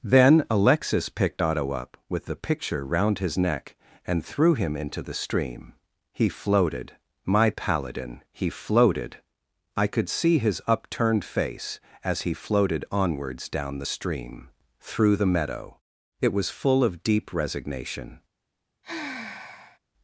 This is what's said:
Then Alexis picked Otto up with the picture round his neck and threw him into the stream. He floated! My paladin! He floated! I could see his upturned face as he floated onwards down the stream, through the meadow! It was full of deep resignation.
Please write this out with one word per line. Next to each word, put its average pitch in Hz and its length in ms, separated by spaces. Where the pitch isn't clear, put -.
Then 131 460
Alexis 110 600
picked - 340
Otto 76 300
up 64 260
with 87 180
the 78 100
picture - 500
round 95 320
his 90 180
neck 87 380
and 87 180
threw 160 300
him 80 220
into 73 260
the 73 120
stream. 64 580
He 110 160
floated! 87 640
My 107 260
paladin! 65 760
He 87 180
floated! 98 680
I 104 120
could 101 220
see 165 300
his 104 280
upturned 113 580
face - 560
as 90 180
he 85 120
floated 95 560
onwards 71 580
down 69 300
the 69 80
stream, 64 680
through 104 360
the 95 120
meadow! 65 500
It 123 140
was 98 160
full 135 340
of 87 200
deep 107 280
resignation. 67 880